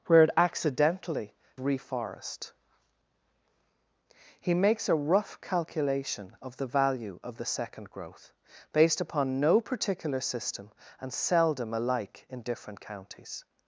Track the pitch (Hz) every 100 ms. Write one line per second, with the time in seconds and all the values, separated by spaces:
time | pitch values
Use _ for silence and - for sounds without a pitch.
0 | - 165 160 - 175 - 156 123 151 185
1 | - 139 107 _ _ - 135 135 - 127
2 | 107 - - - - _ _ _ _ _
3 | _ _ _ _ _ _ _ _ _ _
4 | _ _ - _ - 175 196 220 - 160
5 | 147 190 202 - - 180 160 160 143 139
6 | 135 - 95 107 127 123 131 139 135 131
7 | 107 90 - 120 120 - 117 - 101 101
8 | 85 - - _ _ - - 151 165 -
9 | 170 156 135 131 147 208 - 247 - 180
10 | 151 131 - 120 - - 104 _ - -
11 | 131 - - 170 165 131 113 113 120 127
12 | 101 - _ 127 113 117 - 101 - 104
13 | 98 - - - _ _